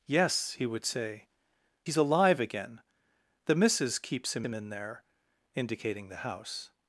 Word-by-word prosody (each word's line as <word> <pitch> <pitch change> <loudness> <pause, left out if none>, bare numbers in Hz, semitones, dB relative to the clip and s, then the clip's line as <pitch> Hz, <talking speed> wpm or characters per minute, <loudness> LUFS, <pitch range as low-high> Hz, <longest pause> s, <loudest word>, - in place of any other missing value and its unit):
"Yes," 170 +4 +3
he 130 - -3
would 115 -2 -4
say, 110 -4 -4 0.5
"he's 165 - -3
alive 160 +2 +6
again. 115 0 -5 0.6
The 155 - +5
missus 180 - +4
keeps 130 -3 -4
him 120 - -3
him 120 - -4
in 105 -1 -8
there" 105 +1 -9 0.5
indicating 110 -5 -4
the 90 - -11
house. - - -7
120 Hz, 150 wpm, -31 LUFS, 110-150 Hz, 0.6 s, alive